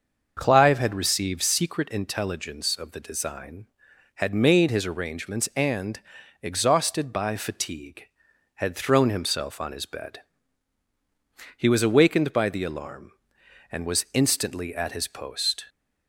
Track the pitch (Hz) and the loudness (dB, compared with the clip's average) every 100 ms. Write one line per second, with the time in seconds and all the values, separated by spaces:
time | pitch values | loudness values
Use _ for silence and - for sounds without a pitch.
0 | _ _ _ - - 135 143 131 120 98 | _ _ _ -2 6 8 8 4 0 0
1 | 90 - 95 90 - - 170 - 151 107 | -2 0 -2 -2 -2 0 -2 -2 -4 -4
2 | 98 - 98 85 80 73 - - 80 80 | -4 -4 -4 -4 -8 -6 -4 -4 -8 -12
3 | 78 78 80 71 - 87 107 _ _ _ | -10 -6 -6 -8 -14 -16 -18 _ _ _
4 | _ - 98 104 127 175 165 110 95 85 | _ -4 -2 4 6 6 4 2 -2 -4
5 | 85 82 - 107 - 139 143 110 98 110 | -6 -8 -6 -6 -4 -2 -2 -2 -4 -8
6 | - - - _ - 92 123 160 - - | -14 -20 -20 _ -8 0 2 2 2 -4
7 | 139 101 107 107 - - - 80 71 - | -4 -4 -2 -4 -6 -6 -8 -8 -12 -18
8 | - _ _ _ _ - 98 87 - 135 | -20 _ _ _ _ -4 -4 -4 4 6
9 | 127 101 85 - 71 - 78 69 - - | 6 2 -2 -4 -6 -8 -8 -8 -10 -10
10 | - - _ _ _ _ _ _ _ _ | -12 -16 _ _ _ _ _ _ _ _
11 | _ _ _ - - _ 120 120 113 120 | _ _ _ -20 -20 _ 2 4 4 6
12 | 165 165 143 120 107 92 90 73 71 69 | 6 4 2 0 0 -2 -4 -6 -10 -14
13 | 69 _ _ _ _ - _ 82 85 90 | -18 _ _ _ _ -20 _ -6 -2 -2
14 | - 131 135 - 101 90 87 85 85 87 | 0 2 2 2 -2 -4 -8 -6 -6 -4
15 | - - 65 - - - - _ _ _ | -8 -8 -12 -4 -4 -4 -12 _ _ _